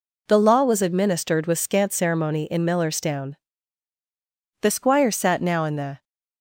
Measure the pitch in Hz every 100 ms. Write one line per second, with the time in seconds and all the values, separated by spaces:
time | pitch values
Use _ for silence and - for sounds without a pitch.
0 | _ _ - 208 214 240 269 208 185 180
1 | 202 170 - 160 160 165 - 196 202 -
2 | 175 165 156 156 156 170 170 175 160 -
3 | 160 143 135 139 _ _ _ _ _ _
4 | _ _ _ _ _ _ 214 - 254 277
5 | 254 - 185 175 175 170 156 147 139 139
6 | _ _ _ _